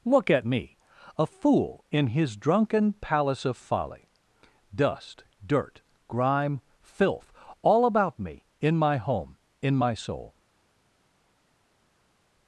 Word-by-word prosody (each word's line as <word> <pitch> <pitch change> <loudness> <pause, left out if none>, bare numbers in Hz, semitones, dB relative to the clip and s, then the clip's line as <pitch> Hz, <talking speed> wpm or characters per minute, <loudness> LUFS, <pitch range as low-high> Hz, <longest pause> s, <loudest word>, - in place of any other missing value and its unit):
Look 265 +2 +4
at 115 - +3
me! 120 -3 -3 0.4
A 155 - +3
fool 290 - +1
in 150 -3 +2
his 125 -3 -1
drunken 210 - +2
Palace 150 - -1
of 125 -5 -2
Folly! - - -5 0.7
Dust, - - -2 0.2
dirt, - - -2 0.3
grime, 140 +2 0 0.2
filth - - -2 0.3
all 230 +4 +6
about 205 - +2
me 95 -3 -11 0.2
in 155 +2 +3
my 150 -2 +3
home 110 - -4 0.3
in 135 -1 +1
my 120 -2 +2
soul! 100 - -10
145 Hz, 115 wpm, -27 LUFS, 125-205 Hz, 0.7 s, all